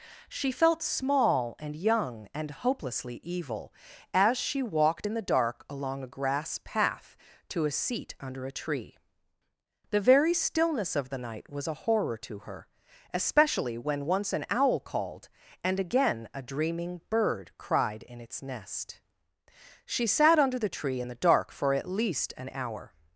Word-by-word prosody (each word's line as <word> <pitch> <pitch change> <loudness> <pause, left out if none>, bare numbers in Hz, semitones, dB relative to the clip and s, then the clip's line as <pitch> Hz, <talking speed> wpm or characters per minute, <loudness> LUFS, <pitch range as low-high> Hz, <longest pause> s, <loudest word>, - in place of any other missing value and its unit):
She 270 -2 -1
felt 330 +4 +4
small 260 - +2
and 150 0 -7
young 160 - 0
and 150 0 -5
hopelessly 135 - -2
evil 170 -10 -6 0.4
as 205 +7 +5
she 270 +2 -1
walked 160 -3 +2
in 210 - -1
the 230 - -1
dark 120 - 0
along 135 -1 -5
a 130 0 -11
grass 140 +3 -1
path - - -1 0.3
to 160 - -1
a 150 - 0
seat 235 - -1
under 130 -1 -8
a 135 - -6
tree. - - -5 0.9
The 210 - +3
very 280 - +7
stillness 320 - +1
of 140 -3 -1
the 135 - -4
night 115 -4 -9
was 145 +1 -5
a 155 -2 -6
horror 215 - +2
to 110 -2 -10
her, - - -12 0.5
especially 180 - +3
when 145 +3 -3
once 190 +5 0
an - - -1
owl 275 +3 +3
called, - - -6 0.3
and 185 +1 +1
again 185 - +1
a 140 - -7
dreaming 165 +6 -3
bird 215 - 0
cried 110 +2 0
in 120 -1 -14
its 115 +3 -6
nest. 125 -7 -6 0.8
She 240 - 0
sat 305 +8 +7
under 265 -4 +4
the 210 -3 0
tree 130 -7 -3
in 125 - -4
the 125 - -8
dark 170 +8 +4
for 140 -1 0
at 140 +7 -2
least 195 - 0
an 130 0 -8
hour. 125 -5 -6
155 Hz, 165 wpm, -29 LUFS, -, 0.9 s, very